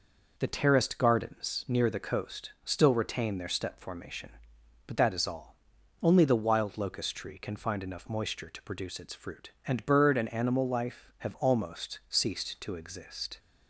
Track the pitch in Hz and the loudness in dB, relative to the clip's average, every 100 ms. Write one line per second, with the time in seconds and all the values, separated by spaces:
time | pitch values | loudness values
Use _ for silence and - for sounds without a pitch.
0 | _ _ _ _ 127 - 143 135 - - | _ _ _ _ -4 2 6 6 4 2
1 | 120 117 - - - - - 123 120 101 | 4 4 0 -10 -10 -8 -2 2 2 0
2 | - 113 92 - - - - - 147 117 | -2 -4 -4 -12 -16 -18 -8 4 6 6
3 | 107 - 110 98 87 - 101 - - 87 | 0 -2 -2 -2 -4 -4 -6 -8 -10 -10
4 | - - - - - - _ _ - 117 | -10 -12 -12 -18 -20 -20 _ _ -8 2
5 | 120 90 - 82 - _ _ _ _ _ | 2 2 -4 -6 -14 _ _ _ _ _
6 | 170 185 147 117 110 110 104 107 98 - | 6 6 6 4 4 2 2 -2 -4 -4
7 | - - - 95 - 104 113 104 92 90 | -8 -8 -12 -10 -8 -4 -2 -4 -4 -10
8 | - 110 107 - 82 - - 95 92 - | -6 -4 -4 -8 -12 -16 -12 -8 -8 -10
9 | 87 - - 82 - _ - 123 127 143 | -14 -12 -12 -12 -18 _ -6 -4 2 4
10 | 147 131 113 113 123 127 131 123 120 - | 4 2 0 -2 0 0 0 0 -2 -8
11 | - _ 107 - 131 123 85 85 - - | -20 _ -8 -2 2 2 0 -8 -12 -12
12 | _ - 113 90 - - - 87 85 90 | _ -2 -2 -4 -10 -10 -8 -10 -10 -14
13 | - - - - _ _ | -14 -12 -12 -12 _ _